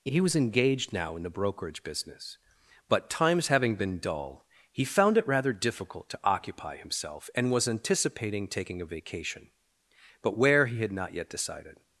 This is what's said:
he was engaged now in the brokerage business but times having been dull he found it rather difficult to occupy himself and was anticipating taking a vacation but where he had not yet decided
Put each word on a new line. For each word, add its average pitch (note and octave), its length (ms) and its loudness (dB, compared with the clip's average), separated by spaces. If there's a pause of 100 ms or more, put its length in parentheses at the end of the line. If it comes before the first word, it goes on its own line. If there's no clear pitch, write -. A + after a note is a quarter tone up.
he C#3 160 2
was F3+ 140 2
engaged B2+ 580 4
now E2 220 -2
in E2+ 60 -6
the F2 80 -4
brokerage F#2 540 -4
business - 560 -10 (500)
but G#2 200 2
times E3+ 380 2
having B2 280 4
been F#2+ 240 -2
dull D2 480 -6 (240)
he C3+ 120 -4
found G3+ 320 4
it A3 120 4
rather C3+ 260 2
difficult G2 560 -4
to - 140 -10
occupy E2 540 -2
himself - 580 -10
and B2 160 2
was B2 160 2
anticipating A2 800 -2
taking F#2 340 -6
a F2 40 -6
vacation D#2+ 640 -10 (760)
but G#2 140 0
where C#3 300 6
he A#2 140 -4
had G#2+ 100 -2
not F#2+ 240 -6
yet E2+ 160 -6
decided D#2 460 -8 (240)